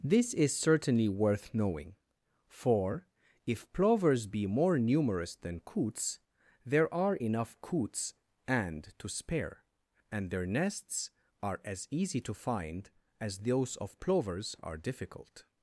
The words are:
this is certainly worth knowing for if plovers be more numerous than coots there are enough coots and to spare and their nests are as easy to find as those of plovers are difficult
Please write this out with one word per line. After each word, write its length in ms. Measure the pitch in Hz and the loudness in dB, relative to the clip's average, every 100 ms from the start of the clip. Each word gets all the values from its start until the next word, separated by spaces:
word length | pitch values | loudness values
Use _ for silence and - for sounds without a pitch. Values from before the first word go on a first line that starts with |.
this 300 | 139 220 240 | 4 4 4
is 240 | - 147 - | 2 2 2
certainly 500 | - 160 147 117 110 | 4 4 4 4 4
worth 460 | 98 104 101 - | 4 2 2 0
knowing 420 | 110 104 78 80 - _ _ _ _ _ | 0 0 -2 -8 -18 _ _ _ _ _
for 580 | - - 107 92 175 _ _ _ _ | -2 2 4 2 -4 _ _ _ _
if 260 | - 113 - | -4 -4 -4
plovers 540 | - 202 233 170 127 | 2 4 6 4 4
be 220 | 104 104 98 | 0 -2 0
more 320 | 110 180 - | 2 4 4
numerous 560 | 113 143 135 90 85 | 4 4 2 0 -4
than 240 | - 90 85 | -8 -8 -8
coots 600 | - 208 113 - - - _ _ _ _ | -6 -2 -2 -2 -6 -6 _ _ _ _
there 260 | 123 147 160 | 0 2 2
are 260 | 170 196 | 2 0
enough 460 | 196 113 113 117 - | 0 0 0 -2 -8
coots 520 | - 175 104 - - _ _ _ - | -4 -2 -2 -4 -8 _ _ _ -2
and 460 | 127 92 78 - - | 0 0 -6 -12 -12
to 100 | 101 | -10
spare 560 | - - 165 80 - _ _ _ _ _ | -10 -4 -4 -4 -10 _ _ _ _ _
and 220 | 107 95 | -6 -4
their 160 | 92 90 | -2 -2
nests 640 | 113 190 - _ - - _ _ _ | 0 -2 -4 _ -8 -8 _ _ _
are 160 | 101 92 | -6 -6
as 240 | - 95 - | -8 -10 -6
easy 300 | 147 190 117 | -4 -2 -2
to 120 | - | -4
find 580 | - - 113 80 87 - _ _ _ | -8 -4 -4 -4 -8 -12 _ _ _
as 200 | 110 95 | -8 -4
those 360 | 107 127 127 - | 0 0 0 -6
of 220 | 104 - | -10 -6
plovers 560 | - 185 104 87 - - | 0 0 0 -4 -6 -10
are 140 | 80 80 | -10 -6
difficult 680 | 117 131 92 - - - _ _ | -6 -8 -12 -12 -18 -20 _ _